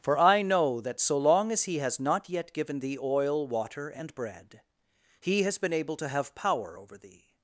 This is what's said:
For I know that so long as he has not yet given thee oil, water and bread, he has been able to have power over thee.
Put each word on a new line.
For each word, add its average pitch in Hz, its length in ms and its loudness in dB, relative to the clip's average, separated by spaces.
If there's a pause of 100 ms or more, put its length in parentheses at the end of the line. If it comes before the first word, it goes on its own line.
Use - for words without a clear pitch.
For 143 160 2
I 190 240 6
know 165 400 2
that 120 180 -8
so - 180 2
long 170 340 6
as 220 120 -2
he 175 140 -4
has 135 220 -4
not 151 280 0
yet 170 260 -6
given 147 260 -4
thee 135 200 -6
oil, 139 480 0
water 117 420 -4
and 151 260 -12
bread, 98 460 -10 (580)
he 196 240 0
has 196 160 -2
been 175 140 -2
able 156 240 -2
to 156 100 -6
have 139 260 -4
power 107 460 -2
over 98 180 -18
thee. 92 480 -20